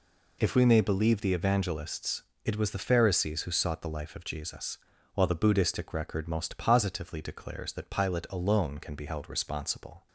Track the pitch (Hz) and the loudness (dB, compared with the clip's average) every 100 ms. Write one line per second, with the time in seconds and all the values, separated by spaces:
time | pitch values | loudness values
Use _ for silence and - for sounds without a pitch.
0 | _ _ _ _ 107 127 123 113 104 95 | _ _ _ _ 2 6 8 6 6 2
1 | 110 110 98 90 98 98 92 76 78 - | 4 2 2 0 2 2 0 -4 -6 -8
2 | - - _ _ - 107 107 - - 123 | -8 -8 _ _ -4 -2 -2 -4 2 4
3 | 113 - 80 78 - - 90 82 80 78 | 6 4 -2 -4 -4 -2 -2 -2 -4 -6
4 | 76 - - 78 76 - - - _ _ | -8 -10 -10 -8 -10 -10 -12 -12 _ _
5 | _ - 90 85 107 98 87 - - 80 | _ 0 2 4 4 4 2 -2 -6 -6
6 | 76 80 80 82 - - - 120 104 - | -4 -6 -4 -4 -4 -4 4 4 2 -6
7 | 87 80 - - - - - - - - | -8 -8 -8 -10 -10 -8 -8 -10 -6 -2
8 | 95 85 - 92 92 107 76 71 - 73 | 0 0 -4 -2 2 2 2 -4 -10 -8
9 | 73 76 69 69 - 73 73 - - - | -6 -6 -6 -8 -4 -4 -4 -8 -10 -18
10 | _ | _